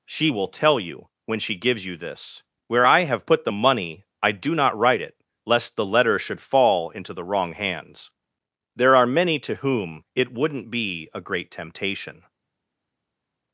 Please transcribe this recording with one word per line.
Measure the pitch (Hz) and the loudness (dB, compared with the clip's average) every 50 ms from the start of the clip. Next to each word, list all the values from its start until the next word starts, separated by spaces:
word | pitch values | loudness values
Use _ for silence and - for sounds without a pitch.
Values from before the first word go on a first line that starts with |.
| _ | _
She | - - - 151 160 | -12 -6 -2 0 0
will | 127 104 95 | 0 0 -4
tell | - - - 151 156 147 120 | -4 -4 2 2 4 4 2
you, | 90 82 73 - - _ _ _ _ | -2 -6 -12 -14 -18 _ _ _ _
when | - 110 107 | -6 -6 -4
she | - - 107 | -4 -6 -6
gives | 90 113 123 123 107 92 | -2 0 0 0 0 -4
you | 95 87 | -10 -10
this, | 78 85 78 69 - - - - - _ _ _ _ _ | -8 -10 -12 -10 -12 -14 -16 -16 -20 _ _ _ _ _
where | _ 117 120 127 | _ 2 4 6
I | 156 147 175 180 | 6 6 4 2
have | 143 123 98 _ | 0 -2 -4 _
put | - 165 - - | 2 2 2 2
the | 117 | -4
money | 104 101 117 135 131 110 90 82 80 104 _ _ _ _ | -2 2 2 2 2 2 -4 -8 -12 -16 _ _ _ _
I | - 107 | -2 -2
do | 107 92 - 143 170 | -2 0 -4 -4 0
not | 151 139 127 - 107 | 2 0 0 2 2
write | 113 123 127 95 | 2 2 2 2
it, | 78 78 _ _ _ _ _ _ _ | -4 -10 _ _ _ _ _ _ _
lest | 110 117 117 - - _ | 2 2 2 2 -4 _
the | - 107 | -6 -4
letter | 95 101 120 123 117 104 92 | 2 2 4 4 4 2 0
should | - - 104 85 | -2 -6 -10 -10
fall | - - - 135 127 113 98 87 82 82 | -6 0 4 4 6 6 4 2 -2 -6
into | - 107 92 - 95 | -10 -12 -12 -10 -10
the | 92 87 | -10 -6
wrong | 90 101 98 90 85 | -2 -2 -2 -2 -2
hands; | 80 - 104 95 87 76 - - - - - - _ _ _ _ _ _ _ _ _ _ _ _ _ | -6 -6 -6 -6 -6 -6 -10 -16 -20 -20 -20 -20 _ _ _ _ _ _ _ _ _ _ _ _ _
there | 113 123 131 135 | 2 6 6 8
are | 127 123 | 6 6
many | 123 131 160 185 175 160 139 | 4 2 0 0 0 -2 -4
to | - - 110 | -4 -6 -8
whom | - - 139 135 117 95 85 80 78 _ _ _ | -4 -2 -2 -2 -2 -2 -6 -10 -14 _ _ _
it | 127 127 123 | -4 -4 -4
wouldn't | 131 117 143 160 147 127 95 113 | -2 -4 -2 -2 -2 -6 -10 -6
be | 110 120 113 98 87 82 78 - _ | -6 -6 -4 -6 -8 -10 -12 -12 _
a | 98 | -14
great | 87 - 98 87 85 _ | -8 -6 -6 -6 -6 _
temptation. | - - 85 80 - - 101 98 98 - - - - - _ _ _ _ _ _ _ _ _ _ _ _ _ _ _ _ _ _ _ _ _ _ _ _ _ _ | -12 -14 -14 -12 -10 -8 -6 -6 -6 -6 -10 -14 -16 -18 _ _ _ _ _ _ _ _ _ _ _ _ _ _ _ _ _ _ _ _ _ _ _ _ _ _